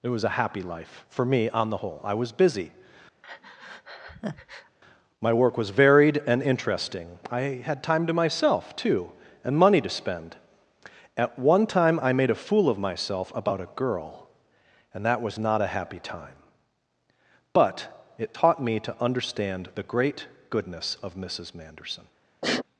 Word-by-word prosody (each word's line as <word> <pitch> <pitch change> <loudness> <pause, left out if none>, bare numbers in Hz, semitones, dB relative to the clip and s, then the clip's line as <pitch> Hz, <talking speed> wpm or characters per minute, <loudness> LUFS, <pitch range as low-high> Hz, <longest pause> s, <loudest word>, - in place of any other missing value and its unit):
It 120 - -4
was 115 -3 -3
a 115 - +2
happy 115 -6 -2
life 85 -3 -13
for 125 - -2
me 120 -3 +2
on 110 -1 0
the 100 - -3
whole. - - -9
I 100 0 -3
was 120 +2 -3
busy, 185 +2 +2 2.5
my 115 +1 +2
work 120 +1 +3
was 110 -4 -2
varied 145 +6 +8
and 120 +2 +2
interesting. 90 -9 -3
I 125 +1 -4
had 140 -1 -4
time 165 0 +1
to 165 - 0
myself, 170 - +1
too, - - -1 0.3
and 130 +4 -2
money 190 +4 +8
to - - -6
spend. 85 -2 -6 0.8
At - - -2
one 165 +11 +5
time 165 -5 +4
I 130 0 +3
made 130 -1 +3
a 115 - +1
fool 210 -1 +2
of 105 - +1
myself 95 0 -4
about 95 -1 -3
a 90 - -11
girl, - - -5 0.6
and 100 +4 -10
that 120 0 +1
was 110 -1 -6
not 110 -1 +1
a - - +1
happy - - -6
time; - - -13 1.2
but - - +1
it - - -7
taught 165 -3 +4
me 115 -4 -1
to - - -9
understand 120 -7 -3
the 100 - -7
great 125 +7 -2 0.2
goodness - - -4
of 95 -2 -11
Missus 90 -2 -9
Manderson." 80 -2 -12
120 Hz, 160 wpm, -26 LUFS, 100-140 Hz, 2.5 s, varied